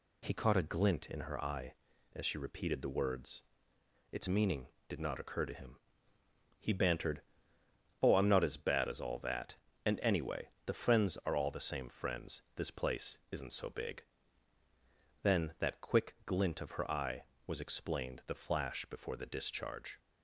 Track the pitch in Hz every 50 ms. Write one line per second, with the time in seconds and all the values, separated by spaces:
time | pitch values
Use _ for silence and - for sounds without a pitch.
0 | _ _ _ _ - - - - - 110 104 98 82 78 - 82 98 101 87 76
1 | - - - 76 71 71 76 - - 73 71 67 65 64 - _ _ _ _ _
2 | _ _ _ 78 80 - - 76 69 67 - - - 85 78 67 67 69 67 71
3 | 69 65 64 64 64 - - - _ _ _ _ _ _ _ _ _ _ _ _
4 | _ _ - - - 92 92 104 107 98 80 67 64 - _ _ _ _ 76 73
5 | 78 76 69 73 73 - - 85 78 65 - - 67 64 65 - _ _ _ _
6 | _ _ _ _ _ _ _ _ _ _ _ _ - - 104 92 98 90 85 82
7 | - 82 76 76 _ _ _ _ _ _ _ _ _ _ _ _ _ _ _ _
8 | - 127 104 95 101 101 101 95 87 76 71 - - - 71 69 64 62 62 64
9 | 67 62 60 62 - 62 62 60 60 - - - _ _ _ _ _ 104 107 -
10 | - 117 104 85 67 55 50 50 50 - _ _ _ - 98 - - - 117 110
11 | 104 95 - - _ 80 78 73 69 73 71 73 - - - 69 65 58 - -
12 | - 69 62 58 55 52 - - _ _ _ - 82 - - - - 71 64 -
13 | - - - - _ _ - 76 67 64 - - - 52 - - 58 50 50 -
14 | - _ _ _ _ _ _ _ _ _ _ _ _ _ _ _ _ _ _ _
15 | _ _ _ _ - 101 95 87 82 78 - _ 82 73 - _ - - - 117
16 | - - - _ - - 95 92 98 87 78 - 80 - - - - - 76 73
17 | 69 65 62 - - _ _ _ _ - 80 71 73 - - - - - 80 71
18 | 64 64 65 65 - - 73 - - - 85 76 69 64 - - - _ 65 -
19 | - - 65 62 65 64 - 69 - - - - - 53 55 55 - - - -
20 | _ _ _ _